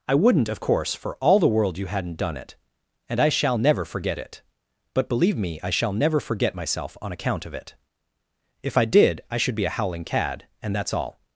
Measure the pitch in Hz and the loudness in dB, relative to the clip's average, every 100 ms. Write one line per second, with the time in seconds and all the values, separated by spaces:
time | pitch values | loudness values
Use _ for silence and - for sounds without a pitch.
0 | - 143 214 190 107 110 - 92 76 - | 2 2 4 4 0 -2 0 0 0 -6
1 | - - 135 202 160 110 101 87 95 101 | -8 -2 2 4 4 4 0 -2 -4 -4
2 | 87 82 92 71 - - _ _ _ _ | -4 -4 -4 -4 -10 -20 _ _ _ _
3 | _ 117 151 - 139 120 127 117 82 101 | _ 0 2 2 0 2 2 2 -2 -4
4 | 92 82 - - _ _ _ _ _ 131 | -4 -4 -8 -16 _ _ _ _ _ -2
5 | - 120 190 143 92 80 92 - 110 98 | 0 2 2 2 -2 -4 -4 -2 0 2
6 | 151 156 - 107 113 90 82 - 69 - | 2 2 0 0 0 0 -6 -6 -6 -10
7 | 101 90 131 92 82 69 - - _ _ | -10 -4 -4 -4 -6 -10 -12 -20 _ _
8 | _ _ _ _ _ _ 135 123 113 190 | _ _ _ _ _ _ 0 2 4 6
9 | 131 85 _ 117 - 107 90 - 101 85 | 6 2 _ -2 -2 0 -2 0 -2 -2
10 | 85 127 76 65 - _ 110 101 101 98 | -4 -2 -2 -6 -12 _ -4 -2 -2 -4
11 | 64 - _ | -4 -10 _